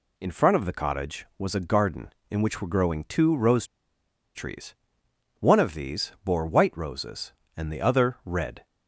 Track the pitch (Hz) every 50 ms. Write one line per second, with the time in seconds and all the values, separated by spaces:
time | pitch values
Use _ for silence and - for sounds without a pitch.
0 | _ _ _ _ 98 95 80 - 143 175 208 160 104 90 - - 78 71 69 69
1 | 71 73 - - - _ _ _ 95 98 - 98 87 82 113 104 104 95 69 64
2 | 53 - _ _ _ _ - 104 107 110 - - 104 85 92 95 90 85 80 78
3 | 78 _ - - 160 160 160 135 110 113 123 120 - - _ _ _ _ _ _
4 | _ _ _ _ _ _ _ - - - - - - - _ _ _ _ _ _
5 | _ _ _ _ _ _ _ _ - 120 202 220 170 95 78 80 69 67 71 98
6 | - - - _ _ 98 90 82 80 80 80 139 196 - - 85 80 73 65 67
7 | - 57 52 - - - _ _ _ _ _ - 80 78 78 65 76 113 123 131
8 | 123 123 123 _ _ 92 87 90 78 60 - - _ _ _ _ _